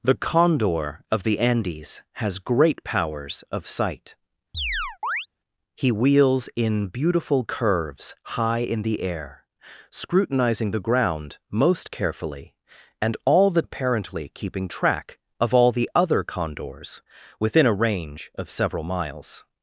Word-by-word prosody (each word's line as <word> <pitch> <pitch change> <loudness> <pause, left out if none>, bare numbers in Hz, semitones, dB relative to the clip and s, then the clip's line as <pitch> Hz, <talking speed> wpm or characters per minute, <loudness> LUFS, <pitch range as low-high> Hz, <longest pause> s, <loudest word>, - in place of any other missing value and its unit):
The 130 +2 +4
Condor 105 - +2
of 110 -2 +1
the 105 +1 +1
Andes 100 -12 0
has 100 -3 -2
great 140 - +3
powers 75 -3 -2
of - - -5
sight. - - -1 1.6
He 130 - +2
wheels 130 +2 +5
in 110 -3 0
beautiful 145 - +1
curves 90 - -1 0.2
high 115 +1 +1
in 115 -3 -2
the 110 -1 -1
air 80 -7 -6 0.5
scrutinizing 125 - +1
the 110 -2 -2
ground 85 - 0
most - - +2
carefully 70 -3 -5 0.5
and 110 0 +1
all 185 +9 +6
the 170 -2 +3
apparently 100 - -3
keeping 95 -1 -6
track - - -1 0.2
of 120 0 +1
all 125 0 +7
the 120 0 -1
other 175 -1 +3
Condors 80 -5 -5 0.4
within 125 +7 +5
a 105 -4 +2
range 85 -10 -2
of - - -7
several - - 0
miles. 85 -4 -4
110 Hz, 125 wpm, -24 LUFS, 85-125 Hz, 1.6 s, all